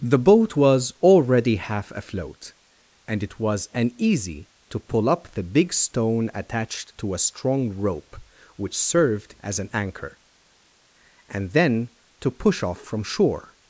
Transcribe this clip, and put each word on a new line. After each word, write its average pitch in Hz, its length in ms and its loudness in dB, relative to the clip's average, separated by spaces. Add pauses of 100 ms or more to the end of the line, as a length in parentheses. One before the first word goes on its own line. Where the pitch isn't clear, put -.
The 123 140 2
boat 208 380 6
was 135 480 4
already 127 540 6
half 104 340 -6
afloat, - 600 -10 (560)
and 107 120 -4
it 101 200 -8
was 107 340 -2
an 120 220 0
easy 95 520 -2 (200)
to - 100 -8
pull 113 300 0
up - 240 -2
the 101 100 -6
big 135 300 0
stone 113 600 -2
attached - 680 -8
to 98 160 -4
a 85 100 -2
strong 131 480 -2
rope 95 440 -6 (380)
which - 240 -6
served 127 600 0
as 98 180 -6
an 95 140 -6
anchor, 98 480 -6 (1080)
and 98 220 -6
then 120 400 2 (300)
to 135 100 -2
push - 320 -2
off 90 160 -6
from 110 240 -8
shore. 110 520 -2 (140)